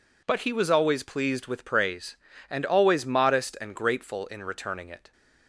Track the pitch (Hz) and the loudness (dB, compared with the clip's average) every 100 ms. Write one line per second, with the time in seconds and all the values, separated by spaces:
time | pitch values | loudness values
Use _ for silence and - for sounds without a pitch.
0 | _ _ - 247 240 233 170 160 156 139 | _ _ -4 -2 -2 -2 2 4 4 0
1 | - 139 135 131 - 123 - 117 98 90 | -2 -4 -2 -2 -6 -10 0 0 0 -4
2 | - - _ - - 139 - 185 196 165 | -14 -18 _ -20 -10 -8 2 4 6 4
3 | 127 127 135 131 - - 107 98 113 127 | 2 4 4 2 -2 -12 -14 -2 -2 -2
4 | - 104 95 107 95 95 104 92 87 85 | -6 -8 -8 -10 -10 -10 -8 -10 -10 -18
5 | _ _ _ _ | _ _ _ _